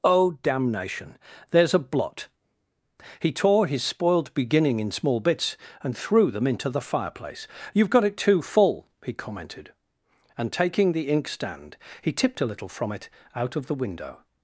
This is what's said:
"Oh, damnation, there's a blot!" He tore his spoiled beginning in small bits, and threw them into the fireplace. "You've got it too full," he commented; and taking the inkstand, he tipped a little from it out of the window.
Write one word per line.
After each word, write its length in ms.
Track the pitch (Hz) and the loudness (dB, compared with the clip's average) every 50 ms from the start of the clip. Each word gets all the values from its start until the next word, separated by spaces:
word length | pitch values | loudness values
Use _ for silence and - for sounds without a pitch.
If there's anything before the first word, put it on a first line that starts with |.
| - | 4
"Oh, 360 | 185 180 185 185 180 160 135 | 4 4 4 4 2 0 -2
damnation, 760 | - 151 131 131 131 123 110 98 90 95 - - 82 69 - - _ - - - - _ | -2 0 0 2 0 0 -2 -4 -6 -8 -10 -10 -12 -14 -18 -20 _ -20 -20 -20 -10 _
there's 240 | - 170 175 151 - | 4 4 4 6 2
a 40 | 180 | 0
blot!" 480 | 131 - - 131 95 - _ - - _ _ _ _ _ _ _ _ _ _ _ _ _ _ _ - - - - | 0 0 0 0 0 -2 _ -14 -18 _ _ _ _ _ _ _ _ _ _ _ _ _ _ _ -20 -20 -12 -4
He 120 | - 165 | -4 -4
tore 360 | - - - 196 202 214 202 | 0 2 2 4 4 4 2
his 160 | 143 143 123 - | 0 -2 -4 -4
spoiled 500 | - - _ 175 170 180 170 147 - _ | -6 -4 _ 0 2 2 2 0 -2 _
beginning 460 | 139 127 113 143 156 156 143 120 110 | -4 -2 2 2 4 4 4 0 0
in 100 | 107 104 | -2 -4
small 300 | - - - 147 123 113 | -6 -2 -2 0 0 2
bits, 380 | 107 170 160 - - - - _ - - - - - | 0 0 0 0 -4 -8 -8 _ -18 -20 -20 -8 -6
and 120 | 139 123 | -6 -6
threw 360 | - - - 202 226 214 135 | -6 -4 2 4 4 4 4
them 160 | 98 104 120 | 0 0 0
into 240 | 139 123 - - 139 | 0 0 -2 -4 -4
the 100 | 123 139 | -4 -4
fireplace. 680 | - - - 135 101 82 - - - 73 - - - - - - - - | -4 -2 -4 -4 -4 -6 -8 -10 -12 -12 -12 -14 -16 -18 -16 -18 -18 -2
"You've 200 | _ 202 214 - | _ 2 2 6
got 140 | - 247 208 | 4 4 4
it 120 | 208 202 | 4 -2
too 240 | - - 208 208 175 | 0 2 4 4 4
full," 480 | - - - 214 208 170 104 - - _ _ _ - | 2 2 4 6 6 6 4 -2 -10 _ _ _ -10
he 80 | - | -8
commented; 640 | - - - 123 110 95 82 - - 95 - - _ _ _ _ _ _ _ _ _ _ _ _ _ - | -8 -8 -10 -10 -10 -10 -12 -12 -14 -16 -18 -20 _ _ _ _ _ _ _ _ _ _ _ _ _ -4
and 160 | 120 107 - | -4 -4 0
taking 400 | - 180 180 175 - 202 180 165 | 0 0 2 4 4 4 4 2
the 160 | 165 151 135 | 0 0 0
inkstand, 680 | 147 151 131 - - - - 98 82 71 73 76 - _ - - - - | 0 0 0 -2 -8 -8 -8 -8 -8 -12 -14 -18 -20 _ -20 -20 -20 -6
he 140 | - 156 127 | -6 -4 0
tipped 260 | - - 254 - - | 0 0 0 0 -2
a 60 | 143 | -4
little 240 | 113 101 - 101 92 | -4 -4 -8 -10 -12
from 220 | - - 120 104 | -6 -6 -6 -6
it 180 | 104 98 - - _ - - _ _ | -6 -8 -12 -16 _ -20 -20 _ _
out 220 | 120 123 127 - | -6 -6 -4 -4
of 100 | 151 127 | -6 -4
the 80 | - 147 | -4 -4
window. 500 | 131 127 104 87 78 73 67 - - _ _ _ _ | -4 -4 -6 -6 -8 -10 -14 -14 -18 _ _ _ _